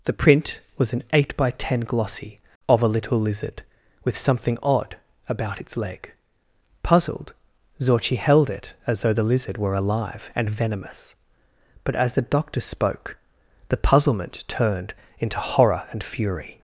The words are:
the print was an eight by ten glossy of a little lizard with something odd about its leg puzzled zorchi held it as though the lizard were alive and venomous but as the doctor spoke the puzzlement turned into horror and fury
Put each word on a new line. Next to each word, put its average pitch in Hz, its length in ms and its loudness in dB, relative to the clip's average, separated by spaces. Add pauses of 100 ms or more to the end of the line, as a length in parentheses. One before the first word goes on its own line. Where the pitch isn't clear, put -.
the 123 80 0
print - 480 4 (160)
was 123 160 0
an 120 100 -4 (100)
eight 147 240 2
by 127 140 0
ten - 300 -2
glossy 113 580 -4 (280)
of 117 140 6
a 117 60 4
little 110 320 0
lizard 107 420 -4 (420)
with - 140 -2
something 123 460 2
odd 139 320 0 (340)
about 104 320 -4
its - 160 -12
leg - 380 -6 (680)
puzzled - 500 2 (480)
zorchi 123 360 2
held 147 320 4
it - 260 -10 (120)
as 117 140 -2
though 113 120 2
the 107 100 2
lizard 113 340 0
were 98 180 0
alive 101 600 -2
and 113 140 0
venomous 104 680 -6 (680)
but - 120 -4
as 127 180 0
the 135 80 2
doctor 143 400 -2
spoke - 560 -4 (520)
the - 80 0
puzzlement 127 680 2
turned 101 460 -2 (260)
into 117 200 -4
horror 101 520 2
and 110 120 -8
fury 98 600 -6 (100)